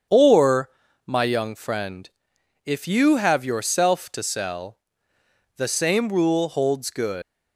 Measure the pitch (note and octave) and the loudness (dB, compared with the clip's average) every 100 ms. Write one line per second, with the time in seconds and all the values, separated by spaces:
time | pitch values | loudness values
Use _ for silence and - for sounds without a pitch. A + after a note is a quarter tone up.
0 | _ A3+ C#4+ G3 C3+ C3 C3 _ _ _ | _ 6 8 8 6 2 -2 _ _ _
1 | - B2+ A#2+ A#2 A2 G#2+ - G#2+ G2 F#2 | -4 -2 0 0 -4 -8 -6 -6 -6 -10
2 | F#2+ _ _ _ _ _ - C#3+ - G#3 | -18 _ _ _ _ _ -8 -6 -2 2
3 | D4 C#4+ G3+ D3 B2+ A2+ - - F3+ F3+ | 2 2 2 0 -2 -4 -2 0 0 0
4 | - - G#2+ A2 F#2+ F2 F#2 _ _ _ | -6 -10 -8 -6 -6 -8 -12 _ _ _
5 | _ _ _ _ _ - B2+ - E3 G3+ | _ _ _ _ _ -8 -6 -2 0 0
6 | A#3 F#3+ E3 E3 E3 C#3+ C3+ C#3 B2 - | 0 0 0 0 -2 -2 -2 -2 -6 -6
7 | A2 F#2 - _ _ | -6 -6 -12 _ _